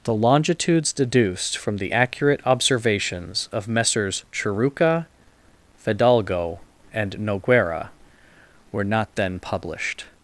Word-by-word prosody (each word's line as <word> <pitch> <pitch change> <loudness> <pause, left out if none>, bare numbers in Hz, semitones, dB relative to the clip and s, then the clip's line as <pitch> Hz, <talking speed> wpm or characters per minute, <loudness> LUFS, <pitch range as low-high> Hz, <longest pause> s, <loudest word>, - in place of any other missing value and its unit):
The 115 - -1
longitudes 155 - +3
deduced 120 -8 +1
from 105 -3 -5
the 95 -2 -5
accurate 125 +4 +2
observations 110 -7 +1
of 115 -2 -6
Messrs. 115 -4 +1
Churruca, 140 - +1 0.8
Fidalgo, 105 -7 +2 0.3
and 100 -3 -4
Noguera, 105 -2 +1 0.8
were 100 0 -3
not 110 0 0
then 95 -4 -2
published. - - -6
110 Hz, 100 wpm, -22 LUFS, 100-125 Hz, 0.8 s, longitudes